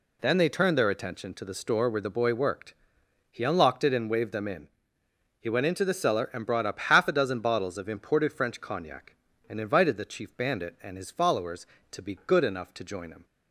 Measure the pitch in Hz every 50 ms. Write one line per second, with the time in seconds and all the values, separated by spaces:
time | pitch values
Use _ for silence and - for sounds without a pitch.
0 | _ _ _ _ - 123 165 185 175 127 - - 185 185 165 135 117 101 95 -
1 | - 92 85 - - 95 87 - 107 95 92 - - - 120 107 120 123 107 107
2 | 98 104 95 117 120 120 120 113 143 127 85 - - - _ _ _ _ _ _
3 | _ _ _ _ _ _ _ - 117 131 165 180 156 127 - - - 147 127 120
4 | 113 107 113 113 117 104 110 107 101 104 92 78 76 _ _ _ _ _ _ _
5 | _ _ _ _ _ _ _ _ - 117 110 123 131 165 180 - 202 185 180 -
6 | - 127 107 110 127 - - 120 110 110 120 117 110 104 - - - - 151 175
7 | 175 - 147 143 139 127 131 117 107 117 113 107 95 92 90 101 95 98 107 98
8 | - - 151 151 151 143 - - 131 120 113 - - - 107 90 82 78 67 67
9 | _ - _ _ _ _ _ _ _ _ 107 107 110 104 139 165 190 156 113 95
10 | 101 _ - - 110 - _ - 123 135 135 95 85 85 - _ - 104 92 95
11 | 92 - - - 170 175 151 107 90 85 85 87 - _ - _ _ _ - -
12 | 92 104 98 - _ - 185 180 143 110 95 90 87 - _ - 92 87 101 92
13 | 85 80 80 80 87 _ _ _ _ _